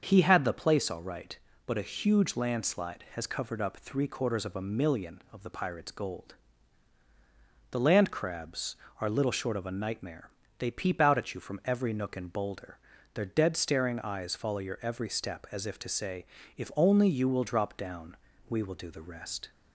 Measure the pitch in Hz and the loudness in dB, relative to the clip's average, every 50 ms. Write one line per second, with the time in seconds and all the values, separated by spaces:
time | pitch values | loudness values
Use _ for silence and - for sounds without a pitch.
0 | - - 196 190 151 160 190 170 135 123 - - - 160 160 143 - - 87 82 | 2 6 6 6 8 8 6 6 6 2 0 2 4 4 4 4 4 0 -6 -6
1 | 87 92 87 87 - - - - _ _ _ _ _ - 113 107 95 - - - | -6 -8 -8 -8 -10 -12 -16 -18 _ _ _ _ _ -4 -4 -4 -4 -6 -8 0
2 | - 208 208 208 190 - - 123 120 120 120 113 104 - - - 87 87 87 - | 2 4 6 6 4 2 0 -2 0 0 0 0 -2 -2 -4 -4 -6 -6 -8 -12
3 | - - - 117 113 - - - 123 - 120 104 104 98 - - - - - 135 | -16 -10 -8 -8 -6 -4 -4 -4 -4 -4 -2 -2 -2 -4 -4 -8 -16 -6 -2 -2
4 | 143 135 - - 135 123 117 110 - 104 90 98 95 98 104 117 143 156 139 110 | -2 -2 -2 -2 0 0 0 0 -2 -2 -4 -4 -4 -2 0 2 2 2 2 0
5 | 90 82 - - - _ - 101 98 92 - - 101 92 87 85 - - - - | -2 -6 -12 -14 -18 _ -18 -12 -12 -12 -6 -6 -6 -4 -6 -8 -12 -12 -8 -6
6 | 104 95 90 - - - - _ _ _ _ _ _ _ _ _ _ _ _ _ | -4 -4 -4 -8 -12 -18 -20 _ _ _ _ _ _ _ _ _ _ _ _ _
7 | _ _ _ _ _ _ _ _ - _ _ _ - _ - 123 123 147 175 202 | _ _ _ _ _ _ _ _ -20 _ _ _ -18 _ -2 2 4 6 6 6
8 | 202 - - - - 92 87 85 80 80 82 - - - - _ - - _ - | 6 4 0 -6 -6 -6 -6 -8 -10 -10 -10 -8 -8 -8 -10 _ -20 -20 _ -4
9 | 110 107 107 131 139 127 110 - - 123 104 101 92 95 95 98 107 110 117 - | -2 0 2 2 2 2 0 0 -2 -2 -4 -2 -4 -4 -4 -4 -4 -4 -6 -6
10 | - 90 82 - - - _ _ _ _ _ _ 127 120 - - - 185 175 - | -10 -14 -14 -14 -20 -20 _ _ _ _ _ _ -6 -6 -4 0 0 0 4 6
11 | 156 143 143 127 - - - 95 - - 98 98 - - 127 120 131 117 110 104 | 6 6 6 4 0 -4 -10 -10 -8 -8 -10 -6 -2 -2 -2 0 0 -2 -2 -2
12 | 104 101 - 95 90 87 - 104 101 101 98 - - - - _ _ - - - | -4 -6 -6 -8 -10 -6 -4 -4 -4 -4 -6 -8 -12 -18 -18 _ _ -20 -20 -20
13 | _ _ _ - 104 95 - 156 156 170 165 - - - 147 131 127 123 120 120 | _ _ _ -6 -6 0 4 4 4 4 2 0 0 2 2 2 2 0 -2 -4
14 | - 107 101 95 90 90 - - - 110 104 101 98 95 95 - - 117 117 - | -4 -4 -6 -6 -6 -6 -8 -4 -2 -2 -2 -2 -4 -6 -6 -4 -4 -6 -4 -4
15 | 117 101 - - - 104 87 85 - - - 101 98 107 - - - 95 - - | -4 -4 -4 -4 -4 -4 -8 -8 -10 -8 -8 -6 -6 -6 -8 -8 -8 -6 -6 -4
16 | 107 98 92 90 - _ - - - - _ - - - - 147 160 196 202 202 | -4 -4 -6 -8 -10 _ -20 -20 -20 -18 _ -8 -8 -4 2 4 6 8 8 8
17 | 208 196 151 127 127 131 131 127 123 113 123 113 104 - - - 101 92 90 87 | 6 6 4 4 2 2 2 2 0 2 2 0 0 0 -4 -8 -8 -8 -8 -10
18 | 80 85 90 _ _ _ _ _ - - 117 113 104 92 90 - - 85 - 82 | -12 -14 -18 _ _ _ _ _ -6 -2 -2 -2 -2 -2 -6 -8 -10 -10 -10 -12
19 | 80 87 85 80 - - - - - - _ _ _ _ | -12 -12 -12 -12 -10 -10 -10 -10 -10 -14 _ _ _ _